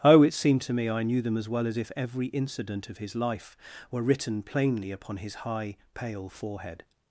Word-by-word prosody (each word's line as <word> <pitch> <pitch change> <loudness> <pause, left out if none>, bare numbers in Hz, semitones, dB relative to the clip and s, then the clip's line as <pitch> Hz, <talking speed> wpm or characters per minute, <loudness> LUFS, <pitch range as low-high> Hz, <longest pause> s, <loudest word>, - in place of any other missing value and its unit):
Oh, 150 +1 +13
it 150 - +6
seemed 140 -3 +5
to 130 - -3
me 120 -2 +1
I 115 0 0
knew 120 +2 +2
them 115 -2 0
as 110 -1 -4
well 120 +1 0
as 115 0 -3
if 115 -1 -3
every 125 -1 -2
incident 130 -7 -4
of - - -11
his 105 -1 -8
life 115 -4 -3 0.4
were 125 - -2
written 120 -4 +2
plainly 115 -3 0
upon 100 +1 -8
his 105 +1 -9
high, 110 -3 -5 0.2
pale 105 -6 -7
forehead! 100 0 -9
115 Hz, 210 wpm, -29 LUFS, 105-125 Hz, 0.4 s, Oh